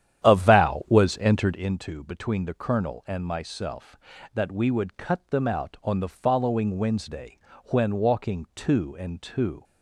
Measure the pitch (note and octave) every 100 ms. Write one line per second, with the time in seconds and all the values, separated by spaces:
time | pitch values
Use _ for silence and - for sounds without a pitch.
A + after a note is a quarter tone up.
0 | _ _ A2+ G2+ F#2 G#2+ E2 - - A2
1 | F#2+ - G#2+ G#2 G2 F2 F#2+ F#2 - D2+
2 | D2+ F2 - G2+ E2+ - - A#2 E2+ A#1+
3 | - F#2 F2 E2+ E2 - F2 B1 - -
4 | - - - A2+ F#2 G2 A#2+ A#2 F#2+ -
5 | - F3+ _ C#3 B2+ F2 C2+ - - G2
6 | F2+ - B2+ B2+ B2 A2+ G#2+ F#2+ A2 A2
7 | - C#2+ B1 _ _ - - B2 A2 G2+
8 | A2+ A#2 - F2+ D#2+ - - C3+ D2 -
9 | F2+ F2 - - A2 - _ _